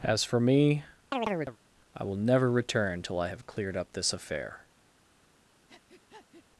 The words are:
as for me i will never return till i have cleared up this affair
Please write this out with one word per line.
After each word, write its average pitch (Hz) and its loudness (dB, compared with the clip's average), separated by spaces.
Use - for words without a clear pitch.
as 110 0
for - 0
me 143 4
i - -6
will 98 -4
never 123 4
return 107 0
till 87 -4
i 87 -2
have - -10
cleared 98 -6
up 90 -4
this 90 -4
affair 71 -10